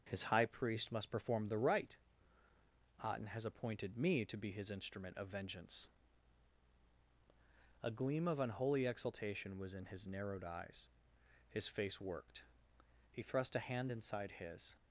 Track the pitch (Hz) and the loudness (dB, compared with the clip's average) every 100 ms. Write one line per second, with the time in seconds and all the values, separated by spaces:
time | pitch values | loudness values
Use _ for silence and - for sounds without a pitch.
0 | - 101 - 110 117 - 120 113 - 113 | -2 -2 4 6 6 2 0 0 0 -2
1 | - 110 - 113 104 110 139 208 - - | -2 -4 2 0 2 4 4 4 0 -14
2 | _ _ - - - - _ _ _ - | _ _ -20 -20 -20 -20 _ _ _ -6
3 | 110 110 110 113 110 - 120 107 98 117 | -2 -2 -4 -4 -4 -2 -4 -2 -4 0
4 | 127 156 104 107 104 101 101 98 - 104 | 2 4 2 -2 -4 -4 -4 -4 -6 -6
5 | 92 87 98 98 95 95 85 - - - | -8 -6 -6 -4 -4 -6 -4 -6 -6 -12
6 | - - - - - _ _ - - - | -20 -20 -20 -20 -20 _ _ -20 -20 -20
7 | _ - - - - - - - 120 113 | _ -20 -20 -20 -20 -20 -20 -4 -4 0
8 | 131 151 170 143 123 101 131 143 127 117 | 2 4 4 4 2 4 4 6 4 2
9 | 127 - 107 101 101 95 95 95 92 95 | -2 0 -2 -2 -4 -4 -4 -6 -6 -6
10 | 92 95 101 98 87 85 - - - - | -4 -2 -2 -2 -4 -4 -6 -10 -12 -14
11 | - - - - - 113 - - 101 - | -20 -20 -20 -20 -4 -2 0 2 0 0
12 | 95 82 - - - - - - - - | -4 -4 -6 -18 -18 -20 -20 -20 -20 -20
13 | - - - 131 127 123 - 123 127 117 | -12 -10 0 2 2 -2 0 0 0 -2
14 | 110 104 101 - 87 87 - - - | -2 -2 -2 -4 -8 -6 -8 -8 -20